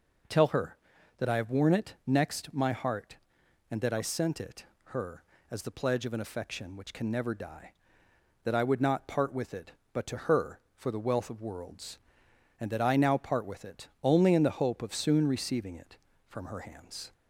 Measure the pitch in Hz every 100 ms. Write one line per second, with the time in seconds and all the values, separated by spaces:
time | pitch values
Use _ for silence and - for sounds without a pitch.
0 | _ _ _ 160 151 139 - - _ _
1 | _ _ 120 117 110 131 151 185 - -
2 | - 139 151 - - 143 131 123 131 107
3 | - - _ _ _ _ _ 110 120 113
4 | 113 - 165 156 - - - _ - 131
5 | 92 82 _ _ _ 117 - - 135 127
6 | 120 113 107 120 101 - 90 98 95 -
7 | 113 117 120 104 87 78 - _ _ _
8 | _ _ _ _ 117 117 123 131 139 135
9 | - - 139 131 120 95 82 _ _ 117
10 | - 117 - 151 78 - _ _ 131 110
11 | 117 123 - 113 110 90 87 98 - -
12 | _ _ _ _ _ _ 110 110 117 139
13 | 139 139 - 131 101 98 98 - - _
14 | 131 165 185 170 147 - 131 113 110 -
15 | - 151 147 127 - 127 98 85 - -
16 | _ _ _ 113 92 101 - - - -
17 | - _